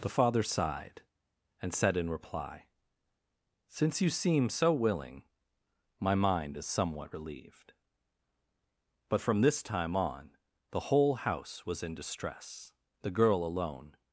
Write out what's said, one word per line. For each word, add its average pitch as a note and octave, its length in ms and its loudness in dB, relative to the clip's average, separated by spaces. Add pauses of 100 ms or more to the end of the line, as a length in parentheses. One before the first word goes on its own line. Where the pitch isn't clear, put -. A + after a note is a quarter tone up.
The G#2+ 80 -6
father A#2+ 320 4
sighed, D2+ 640 -4 (580)
and F2+ 140 -4
said F#2+ 200 2
in E2+ 140 0
reply, D#2 600 -8 (960)
"Since - 340 0
you F3+ 80 4
seem D3 400 2
so E3 240 2
willing, E2+ 520 0 (760)
my F#2+ 160 2
mind F2 420 2
is C#2+ 80 -8
somewhat D#2 500 -2
relieved." D#2 600 -12 (1400)
But G#2+ 120 0
from G#2 200 2
this C#3+ 200 4
time F2 360 -4
on C#2+ 400 -4 (340)
the - 160 -4
whole C#3+ 280 4
house - 520 -6
was F2 160 -4
in E2 120 -6
distress. - 760 -10 (300)
The G#2 80 -4
girl G2+ 320 4
alone D#2 540 -6 (160)